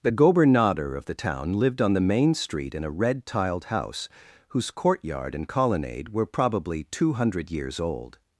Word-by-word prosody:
The -, -, +3 dB
gobernador 115 Hz, -, +5 dB
of 70 Hz, -, -8 dB
the -, -, -7 dB
town 75 Hz, +8 st, -4 dB
lived 125 Hz, +4 st, +1 dB
on 100 Hz, -1 st, +3 dB
the 95 Hz, -, +2 dB
main 120 Hz, +13 st, +4 dB
street 70 Hz, -, -5 dB
in 80 Hz, -, -5 dB
a 75 Hz, -, -5 dB
red 120 Hz, -, -1 dB
tiled 95 Hz, -4 st, -2 dB
house, -, -, -4 dB, 0.4 s
whose -, -, -2 dB
courtyard 65 Hz, +1 st, -2 dB
and 80 Hz, +1 st, -7 dB
colonnade 80 Hz, -, -1 dB
were 110 Hz, 0 st, -1 dB
probably 100 Hz, -, -1 dB
two 160 Hz, -, 0 dB
hundred 110 Hz, -, -2 dB
years 70 Hz, -3 st, -6 dB
old. 80 Hz, -8 st, -6 dB
95 Hz, 180 wpm, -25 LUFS, 75-120 Hz, 0.4 s, gobernador